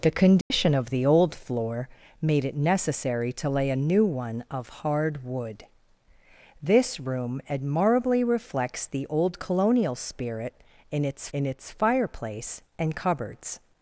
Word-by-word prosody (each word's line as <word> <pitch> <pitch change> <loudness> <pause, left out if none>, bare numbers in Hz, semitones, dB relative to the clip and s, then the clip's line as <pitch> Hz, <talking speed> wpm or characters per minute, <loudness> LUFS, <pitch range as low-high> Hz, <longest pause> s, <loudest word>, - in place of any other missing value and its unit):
The 160 - +5
condition 185 -2 +5
of 130 -4 0
the 130 0 0
old 160 +3 +6
floor 120 0 -4 0.4
made 150 -3 +3
it 135 +2 -4
necessary 145 -7 0
to 145 +3 -3
lay 135 0 +1
a 135 - 0
new 165 +11 +4
one 125 - -2
of 130 -4 -7
hard 150 -1 -2
wood. 125 -4 -7 1.0
This 240 - +4
room 130 -1 -4
admirably 210 - +2
reflects 235 - -2
the 135 -1 -5
old 170 +4 0
Colonial 195 - +2
spirit 120 -1 -7 0.3
in 145 -1 0
its 140 0 -6
in 140 -1 -2
its 135 0 -8
fireplace 210 - -1 0.2
and 160 -1 -1
cupboards. 180 +1 -4
145 Hz, 140 wpm, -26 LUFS, 130-180 Hz, 1.0 s, old